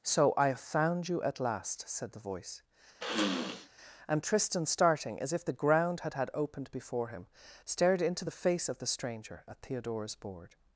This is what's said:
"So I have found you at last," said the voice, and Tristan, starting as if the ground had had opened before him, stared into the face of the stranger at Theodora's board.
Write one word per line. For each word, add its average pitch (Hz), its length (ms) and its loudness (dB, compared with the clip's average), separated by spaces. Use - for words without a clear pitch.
"So 147 320 6
I 139 120 6
have 131 120 2
found 165 480 0
you 175 140 0
at - 180 -2
last," 113 480 -2
said - 260 -8
the 107 120 -14
voice, 95 380 -8
and 156 160 0
Tristan, 196 440 2
starting 151 540 2
as 135 120 -2
if 170 120 -2
the 156 80 -2
ground 165 480 4
had 156 140 -6
had 131 180 -2
opened 143 380 -4
before 123 380 -4
him, 95 180 -10
stared 180 380 4
into 175 240 0
the 165 80 -4
face 175 360 2
of 127 120 -4
the 127 80 -4
stranger 110 600 -6
at - 140 -14
Theodora's 113 540 -4
board. 95 400 -12